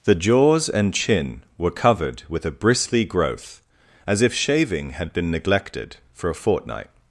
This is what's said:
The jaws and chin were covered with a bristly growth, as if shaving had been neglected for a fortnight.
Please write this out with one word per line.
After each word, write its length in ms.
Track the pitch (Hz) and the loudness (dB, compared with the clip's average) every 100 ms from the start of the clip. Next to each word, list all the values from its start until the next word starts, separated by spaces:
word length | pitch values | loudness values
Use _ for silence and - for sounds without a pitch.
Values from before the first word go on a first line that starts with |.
The 120 | - | 2
jaws 520 | 92 95 123 147 160 151 | 2 4 4 4 2 0
and 280 | 104 101 | 0 0
chin 480 | - - 101 67 57 _ - | -2 0 0 0 -8 _ -4
were 100 | 85 | -4
covered 540 | - 123 98 71 62 - | 2 2 2 -2 -8 -8
with 160 | 82 82 | -6 -6
a 40 | |
bristly 540 | 71 107 123 - 120 | 0 2 2 0 -2
growth, 540 | 98 92 73 57 - - _ _ _ _ - | 0 0 0 -2 -14 -20 _ _ _ _ -4
as 160 | 101 | 2
if 100 | 120 | 2
shaving 600 | - - 151 147 82 71 | 2 0 0 0 -2 -6
had 200 | 64 82 | -8 -6
been 160 | - 85 | -4 -2
neglected 680 | 82 95 98 - - - - _ | -2 2 0 0 -12 -12 -16 _
for 120 | - 87 | -6 -6
a 80 | |
fortnight. 540 | 78 113 90 - 53 - _ _ | -2 0 0 -2 -12 -12 _ _